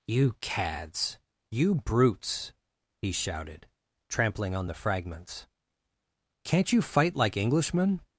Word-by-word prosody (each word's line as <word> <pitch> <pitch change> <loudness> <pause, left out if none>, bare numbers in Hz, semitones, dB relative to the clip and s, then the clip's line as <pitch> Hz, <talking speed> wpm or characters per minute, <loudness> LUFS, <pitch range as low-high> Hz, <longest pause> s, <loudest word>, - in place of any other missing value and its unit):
"You 125 +1 +3
cads! - - -3 0.3
You 165 - +3
brutes!" 120 - +1 0.5
he 100 - -1
shouted, 80 -3 -5 0.4
trampling 105 -4 0
on 95 -1 -3
the 85 - -6
fragments. 90 -1 -5 1.0
"Can't 185 +8 +2
you 235 -2 +6
fight 165 +2 +2
like 110 -7 +2
Englishmen?" 165 - +2
110 Hz, 110 wpm, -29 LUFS, 95-155 Hz, 1.0 s, you